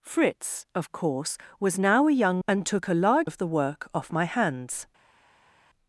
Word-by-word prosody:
Fritz, 330 - -1
of - - -5
course, 150 -2 -3 0.2
was 195 -2 +1
now 210 +9 +5
a 305 - +5
young 185 -8 +2
and 195 -4 +1
took 200 -1 -1
a 175 - +2
large 215 - +4
of - - -9
the 185 - -3
work 150 -3 -2
off 165 -5 -5
my 165 +1 +1
hands. 145 - -2
185 Hz, 175 wpm, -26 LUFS, 160-210 Hz, 0.2 s, now